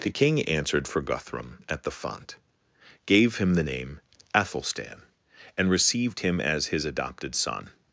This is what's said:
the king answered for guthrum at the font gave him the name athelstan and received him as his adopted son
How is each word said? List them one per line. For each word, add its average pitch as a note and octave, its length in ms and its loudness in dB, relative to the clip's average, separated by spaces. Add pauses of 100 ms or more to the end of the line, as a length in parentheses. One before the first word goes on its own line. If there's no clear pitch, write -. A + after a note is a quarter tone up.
the - 80 -2
king D3 340 4
answered D2+ 440 0
for D#2 140 0
guthrum B1 680 -8
at D2+ 140 -4
the - 80 -2
font - 440 -10 (680)
gave A2+ 320 6
him F#2 160 4
the E2+ 100 4
name C2+ 380 -6 (340)
athelstan - 720 -2 (540)
and F#2+ 120 4
received A#2 520 2
him F2+ 200 2
as D2 260 -2
his D2+ 180 -2
adopted C2+ 500 -6
son - 360 -4 (220)